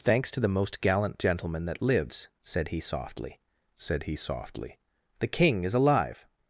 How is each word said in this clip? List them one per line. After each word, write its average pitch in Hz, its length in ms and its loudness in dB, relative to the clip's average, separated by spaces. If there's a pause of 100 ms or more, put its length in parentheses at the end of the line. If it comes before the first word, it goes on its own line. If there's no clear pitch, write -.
"Thanks 123 280 4
to - 80 -4
the 117 80 4
most 98 340 0
gallant 98 380 2
gentleman 85 460 0
that 85 160 -6
lives," 110 460 0 (160)
said - 260 -2
he 82 100 -2
softly - 600 -6 (380)
said - 280 -4
he 78 100 -4
softly, - 640 -8 (420)
"the 120 60 0
King 117 380 2
is 92 100 0
alive!" 127 520 2 (240)